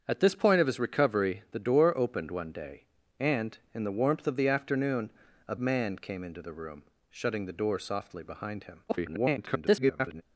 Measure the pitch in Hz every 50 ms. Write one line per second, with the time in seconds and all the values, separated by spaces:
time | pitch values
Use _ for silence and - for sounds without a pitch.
0 | _ - 123 - 185 196 190 - - 208 190 180 160 131 120 - 123 - - -
1 | 143 123 104 104 98 95 90 101 - _ - 113 98 120 123 143 156 170 - -
2 | 123 117 - 95 80 78 87 90 85 80 80 87 78 69 71 - _ _ _ _
3 | _ _ _ _ 127 151 143 117 110 113 - - _ _ _ 117 107 104 98 107
4 | 127 139 156 156 - 156 131 131 135 135 135 139 - - 139 135 139 139 135 120
5 | 110 107 _ _ - _ _ _ _ - 107 110 123 127 131 127 117 104 95 -
6 | - - 98 90 90 87 82 85 82 87 78 80 80 80 76 73 - _ _ _
7 | _ _ - - - 120 110 107 98 90 85 90 107 107 101 92 - - 101 101
8 | 101 - - 87 - - 90 - 107 104 107 101 - - - - _ - - -
9 | 85 - 80 95 120 135 147 120 - - - - 117 147 208 - 131 135 - -
10 | 131 - - - _ _ _